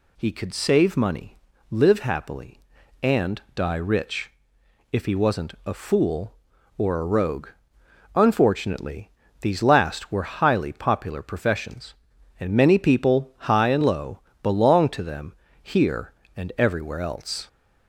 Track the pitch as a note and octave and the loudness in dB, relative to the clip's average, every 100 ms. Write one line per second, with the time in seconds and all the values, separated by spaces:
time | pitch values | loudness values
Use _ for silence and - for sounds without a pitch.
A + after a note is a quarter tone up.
0 | _ _ A2+ - F#2+ - - C#3 F#3+ C#3+ | _ _ -6 -4 -10 -6 2 4 4 2
1 | G#2 D#2+ - _ _ _ _ A2 D#3+ G#3 | -2 -4 -12 _ _ _ _ 2 4 4
2 | C3 D#2+ - C#2 - _ _ _ _ _ | 0 -4 -6 -12 -14 _ _ _ _ _
3 | B2+ C3+ F2+ G#2 _ - F2+ E2 F2 G#2 | 0 0 0 -6 _ -4 -2 -2 0 -2
4 | - - - _ _ _ _ _ _ A#2 | -2 -10 -12 _ _ _ _ _ _ -4
5 | - G2 G#2+ G2+ E2 - - G2 - G3+ | -2 0 0 0 -8 -10 -10 -10 0 2
6 | G#2+ D#2+ G2+ _ _ _ _ - G2+ E2+ | 2 -2 -8 _ _ _ _ -4 -2 0
7 | E2+ G#2+ F2+ C#2+ - _ _ _ _ _ | 0 0 0 -4 -12 _ _ _ _ _
8 | _ E3+ A3+ - B2 F#2+ G#2 - D2 C#2+ | _ 2 2 4 2 2 -4 -6 -8 -12
9 | G#2 _ _ _ G#2 F#2+ A#2 D3 F#2 - | -16 _ _ _ -4 0 4 4 4 -6
10 | - G2+ E2+ - D#3 A2+ D2 - - G#2+ | -6 -6 -6 0 2 2 -2 -6 -2 -2
11 | F#2+ D2 - F#2+ A#2 G#2 - B2 - _ | -4 -12 -10 -4 -2 -2 -6 -16 -20 _
12 | _ _ - _ F#2 G#2+ C#3+ F#3+ D#3+ B2+ | _ _ -20 _ 0 4 6 4 4 2
13 | C3 C3 C3+ _ - A2 A#2 C#3 D3 D#2+ | 4 2 -2 _ 0 2 2 2 2 0
14 | C#2 F#2+ _ _ G2+ G2+ A#2 F3 D#3 - | -6 -14 _ _ -2 2 4 4 2 -2
15 | E2+ D2 D2 _ _ _ - G3 A2 A#1+ | -8 -10 -12 _ _ _ -4 0 0 -2
16 | - _ _ - F#2 - A#2 E2+ D2+ D2+ | -10 _ _ -10 -8 0 0 0 -6 -6
17 | F2 B1+ - - - _ _ _ | -6 -8 -10 -12 -12 _ _ _